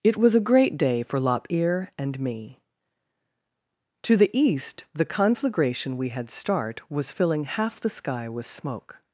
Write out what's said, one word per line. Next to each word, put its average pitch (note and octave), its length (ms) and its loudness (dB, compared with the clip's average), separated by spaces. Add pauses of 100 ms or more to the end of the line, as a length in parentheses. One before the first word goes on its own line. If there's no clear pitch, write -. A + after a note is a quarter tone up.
It A3 140 4
was A3 160 6
a A#3 60 6
great A#3+ 380 4
day B2 260 2
for C3+ 160 -2
Lop B2+ 320 0
Ear F3 440 0
and C#3 240 -6
me. A2+ 400 -8 (1400)
To A3+ 160 4
the G3 180 4
east A3+ 500 0 (100)
the D#3 100 0
conflagration G3 920 0
we B2+ 140 -4
had A#2 220 -8
start A#2+ 580 -4
was C#3+ 220 -4
filling D#3+ 320 0
half G#3+ 360 -4
the A3+ 100 -2
sky A#2+ 380 -6
with A#2 200 -8
smoke. - 540 -10 (140)